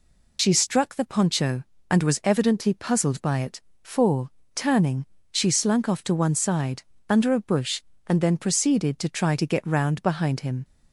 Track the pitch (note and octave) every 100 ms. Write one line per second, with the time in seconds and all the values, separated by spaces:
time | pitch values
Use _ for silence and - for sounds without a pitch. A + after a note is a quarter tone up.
0 | _ _ _ - G3 F3 - B3+ C#4 -
1 | A#3+ G#3 F3+ - C#3 B2+ - - _ F3
2 | D3+ D3 G3+ G#3 A3+ G#3+ G#3 G3 - A#3+
3 | D3 C3+ D3+ C#3 C3 - - - - -
4 | A#3 C3+ B2+ - _ - C#4+ B3+ D#3 C3
5 | C#3 - _ - F#3+ - G#3 A#3 A3+ F#3
6 | - E3 D#3+ D3+ - E3+ C3 C3 _ -
7 | - G#3+ B3 B3+ - D#3+ B2+ - - -
8 | - F3 E3+ E3+ F#3+ - C#4+ C4 D3 C#3+
9 | E3 - E3+ D3+ D#3 E3 D#3+ D#3 C#3+ D3+
10 | F#3+ D#3+ D#3+ C3+ C#3 B2+ C3+ _ _